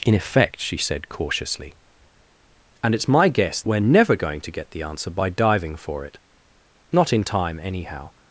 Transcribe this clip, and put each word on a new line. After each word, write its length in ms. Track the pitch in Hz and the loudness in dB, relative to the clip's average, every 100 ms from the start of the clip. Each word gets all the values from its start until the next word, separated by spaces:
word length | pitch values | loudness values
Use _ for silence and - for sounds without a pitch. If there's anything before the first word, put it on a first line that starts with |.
"In 120 | - | 4
effect," 440 | 104 - 135 113 - | 2 2 2 2 0
she 180 | - 85 | -8 -6
said 320 | - 76 - | -4 -6 -8
cautiously. 640 | - 73 - - - 73 - _ _ _ _ _ _ _ _ _ _ | -8 -4 -4 -6 -10 -12 -18 _ _ _ _ _ _ _ _ _ _
"And 120 | 117 | 0
it's 120 | 110 - | 0 4
my 220 | 143 190 | 4 4
guess 320 | 123 90 - | 4 0 -2
we're 140 | 113 107 | -2 2
never 380 | 104 180 226 107 | 6 6 6 2
going 240 | 80 73 | 0 -6
to 100 | - | -8
get 200 | 80 76 | -10 -10
the 120 | 82 | -8
answer 260 | 78 76 - | -8 -8 -6
by 200 | 90 95 | -2 -2
diving 480 | 90 113 104 82 78 | 2 2 2 -2 -8
for 260 | - 71 | -8 -8
it 140 | 71 - _ _ _ _ _ _ _ | -10 -16 _ _ _ _ _ _ _
not 220 | 175 160 | 2 4
in 100 | 113 | 2
time, 340 | 98 101 87 80 | 2 -2 -2 -4
anyhow. 540 | 92 92 80 73 71 _ _ | -6 -6 -8 -12 -14 _ _